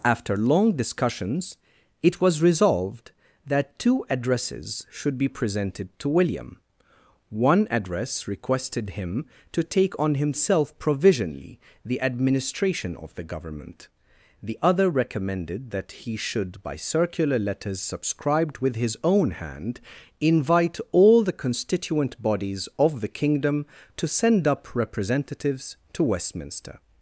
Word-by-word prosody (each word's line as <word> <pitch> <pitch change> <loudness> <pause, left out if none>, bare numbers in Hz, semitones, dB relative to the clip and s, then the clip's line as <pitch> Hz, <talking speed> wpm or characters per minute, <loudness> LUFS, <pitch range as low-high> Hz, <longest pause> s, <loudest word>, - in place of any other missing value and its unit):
After 120 -4 +2
long 160 - +4
discussions 125 - -3 0.4
it 175 +2 +4
was 180 -4 +3
resolved 155 - +3 0.3
that 140 0 -1
two 250 +2 +2
addresses 125 -1 -2
should 145 -3 -3
be 135 +1 +2
presented 100 -7 -4
to 140 - -3
William. 175 +3 0 0.7
One 135 - +4
address 110 +2 -3
requested 120 +1 -3
him 100 - -5 0.3
to 170 - 0
take 190 +3 +1
on 150 0 +2
himself 150 +2 +1
provisionally 135 - +2 0.3
the 125 +3 -3
administration 130 - 0
of 80 0 -15
the 90 - -8
government; 80 -2 -12 0.5
the 110 +2 -7
other 185 +3 +5
recommended 95 - -3
that 95 -1 -6
he 115 -2 -8
should, 100 -3 -4
by - - -8
circular 165 -4 0
letters 100 -2 -4
subscribed 150 +1 -1
with 130 -2 0
his 115 -1 -2
own 185 +1 +4
hand, 85 - -9 0.4
invite 165 - +3
all 220 +5 +9
the 180 -4 -1
constituent 150 +2 -2
bodies 100 -3 -2
of 150 -7 +3
the 105 - -2
kingdom 145 +2 0 0.3
to 165 - -2
send 215 +1 +3
up 140 -2 0
representatives 130 +5 -2 0.2
to - - +1
Westminster. - - -4
130 Hz, 125 wpm, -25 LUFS, 105-160 Hz, 0.7 s, all